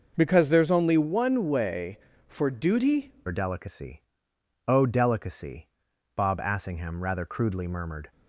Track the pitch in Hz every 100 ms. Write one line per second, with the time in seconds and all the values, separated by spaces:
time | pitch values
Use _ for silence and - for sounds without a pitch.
0 | _ - 160 185 147 165 156 175 165 160
1 | 151 202 247 262 165 139 101 90 87 95
2 | _ _ _ - 143 120 160 233 262 294
3 | 269 _ 92 90 92 90 - - 65 67
4 | _ _ _ _ _ _ - 131 135 123
5 | 123 110 - - 73 67 - _ _ _
6 | _ - 98 95 98 101 - 82 85 85
7 | 92 90 85 - 113 92 87 87 85 78
8 | 76 _